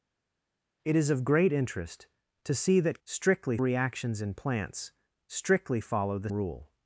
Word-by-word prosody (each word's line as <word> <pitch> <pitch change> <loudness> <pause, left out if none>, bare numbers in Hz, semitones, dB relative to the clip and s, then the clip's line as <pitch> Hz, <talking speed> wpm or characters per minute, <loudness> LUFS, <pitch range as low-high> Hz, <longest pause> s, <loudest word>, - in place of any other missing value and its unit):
It 155 0 +1
is 155 -2 +4
of 130 -4 +1
great 155 +6 +5
interest 105 -12 -4 0.4
to 145 - -1
see 185 +10 +5
that 165 -2 0
strictly 185 -11 +1
reactions 125 -3 0
in 105 -2 -4
plants 115 -4 -4 0.3
strictly 185 -11 +1
follow 100 -2 -2
the 100 +2 -5
rule. 90 -7 -5
125 Hz, 140 wpm, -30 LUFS, 105-155 Hz, 0.4 s, great